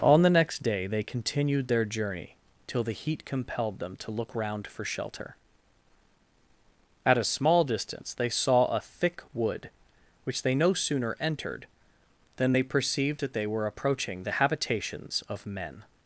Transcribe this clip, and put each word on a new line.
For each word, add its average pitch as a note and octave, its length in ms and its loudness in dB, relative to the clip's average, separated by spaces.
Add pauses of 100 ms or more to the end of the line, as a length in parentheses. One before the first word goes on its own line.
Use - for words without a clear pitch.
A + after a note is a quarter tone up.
ON D3 220 8
the F3+ 80 8
next E3 320 2
day G2+ 240 0
they G#2+ 160 -2
continued C#3 640 -2
their A#2 180 2
journey G#2 520 -6 (300)
till B2 160 -2
the A2+ 80 -2
heat D#3 320 -4
compelled A#2+ 560 -4
them F#2 200 -6
to - 100 -10
look A2+ 240 -6
round G#2+ 340 -4
for - 160 -12
shelter. - 520 -8 (1700)
At B2+ 140 6
a A2 40 0
small E3 400 2
distance - 520 -4
they A#2+ 140 0
saw B2+ 360 4
a A2 160 -2
thick - 380 -4 (140)
wood, G#2+ 360 -2 (540)
which - 180 -4
they C3 120 2
no D#3+ 180 4
sooner C3 480 -2
entered F2+ 460 -4 (720)
than C3 160 4
they C3 100 4
perceived C#3 600 0
that C3 120 -4
they G#2+ 140 -2
were G#2+ 180 0
approaching G#2+ 580 -2
the G#2 100 -4
habitations - 960 -2
of G#2 180 -8
men. F#2 400 -8 (180)